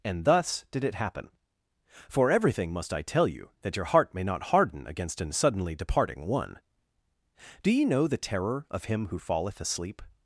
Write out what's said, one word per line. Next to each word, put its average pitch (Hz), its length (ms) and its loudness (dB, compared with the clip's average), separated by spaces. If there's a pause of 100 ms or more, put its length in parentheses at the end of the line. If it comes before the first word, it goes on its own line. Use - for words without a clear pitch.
And 90 220 -4
thus 170 460 2
did 135 120 -2
it 110 120 -2
happen - 340 -6 (800)
for 135 220 4
everything 156 400 2
must 87 220 -6
I 78 80 -2
tell 156 260 2
you, 62 220 -8 (120)
that 101 140 -4
your 92 100 -4
heart - 280 2
may 92 100 -4
not 92 200 -4
harden 78 440 2
against 82 340 -6
an 80 100 -4
suddenly 95 440 0
departing 78 500 0
one! 85 340 -4 (1040)
Do 190 80 4
ye 277 140 4
know 151 220 4
the 139 100 0
terror 110 520 -2
of - 160 -6
him 110 220 -2
who 90 120 -6
falleth 87 400 -2
asleep? - 420 -6 (240)